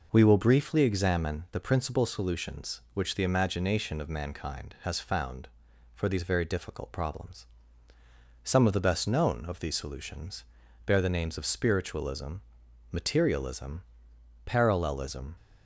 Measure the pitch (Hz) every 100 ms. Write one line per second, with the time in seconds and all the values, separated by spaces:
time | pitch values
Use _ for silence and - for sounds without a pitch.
0 | - 113 107 104 110 135 - 156 135 98
1 | 95 87 78 76 82 - - 131 - 127
2 | 120 - 92 85 - - - - - -
3 | 92 - 92 92 92 87 92 107 - 78
4 | 73 78 71 73 69 67 - - 92 85
5 | - 92 65 64 - - - - - -
6 | 101 92 87 90 82 90 - - - -
7 | 80 - - - - - - - - -
8 | - - - - - 135 117 98 92 85
9 | - 127 156 60 82 82 80 - 76 69
10 | - - 85 - - - - - - 98
11 | 90 87 82 - - - 120 98 - 78
12 | 71 71 71 95 - - - - - 85
13 | - 151 165 73 65 64 67 80 - -
14 | - - - - - 120 117 92 80 69
15 | 67 65 67 82 _ -